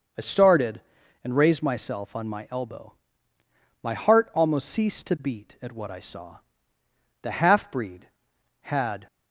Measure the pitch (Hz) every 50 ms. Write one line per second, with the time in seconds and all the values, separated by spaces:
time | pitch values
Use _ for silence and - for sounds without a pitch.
0 | _ _ _ - - - - - 196 190 180 151 127 113 107 - _ _ _ _
1 | _ _ _ _ - 123 123 139 147 165 165 - 156 143 127 113 - - 120 101
2 | 101 - - 117 110 110 104 104 107 - 127 127 127 113 107 - - 98 _ _
3 | _ _ _ _ _ _ _ _ _ _ _ _ _ _ _ _ - 117 113 -
4 | - - 220 226 220 - - 165 165 156 151 139 - - - 226 220 214 - -
5 | - - 175 - 135 139 120 104 104 _ - _ - 120 117 113 104 95 95 92
6 | - - - 95 87 85 - - _ _ _ _ _ _ _ _ _ _ _ _
7 | _ _ _ _ - 120 101 - 165 175 202 202 - - - 131 113 95 90 92
8 | - _ _ _ _ _ _ _ _ _ _ _ _ - 147 139 127 113 104 98
9 | 98 _ _ _ _ _